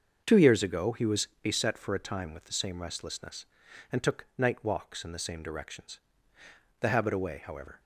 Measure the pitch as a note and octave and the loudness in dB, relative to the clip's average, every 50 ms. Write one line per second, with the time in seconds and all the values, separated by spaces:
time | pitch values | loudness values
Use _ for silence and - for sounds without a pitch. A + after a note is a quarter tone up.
0 | _ _ _ _ _ - A#3 G#3 D#3+ C3+ A2+ G2 G#2 F#2 F2 E2+ F2 A#2 A#2 - | _ _ _ _ _ 8 8 10 10 10 8 8 2 -2 -2 -2 -2 -2 -2 0
1 | A#2+ G#2+ G#2 G#2 - - _ _ - G#2+ G2+ - - A2+ - - - - G2+ F#2 | 0 0 0 0 -2 -4 _ _ -4 -4 -2 0 0 -2 -2 -4 -4 -4 -4 -4
2 | - - G#2 F#2+ F2+ D#2+ D#2 E2+ - - - - - G2 F2+ F2 F2 E2+ - - | -4 -6 -6 -6 -6 -8 -10 -14 -12 -8 -6 -6 -6 -6 -6 -8 -8 -8 -10 -10
3 | - E2 - - - - - - - _ _ _ _ - - - - _ - C3 | -10 -10 -12 -12 -12 -14 -16 -16 -18 _ _ _ _ -20 -20 -20 -10 _ -4 0
4 | - D3+ - - - _ _ - B2+ B2 A#2+ - - G#2+ G2 - - _ - - | 0 0 -2 -2 -16 _ _ 0 0 0 0 0 -2 -2 -2 -2 -4 _ -14 -12
5 | - E2 E2+ E2+ - - E2+ E2 D#2+ D#2+ D#2 D2+ - - - - - - - - | -10 -10 -8 -8 -8 -8 -8 -8 -8 -8 -8 -8 -10 -10 -14 -16 -14 -18 -20 -20
6 | _ _ _ _ _ _ _ - - - - - _ _ _ _ - A2 A#2+ A#2 | _ _ _ _ _ _ _ -20 -20 -20 -20 -20 _ _ _ _ -2 2 2 2
7 | G#2 G#2+ G2 F#2+ F#2 F2 D2 C#2 - - D#2 C#2 C2+ - - - _ | 2 2 0 -2 -2 -4 -6 -10 -12 -12 -12 -12 -12 -16 -18 -20 _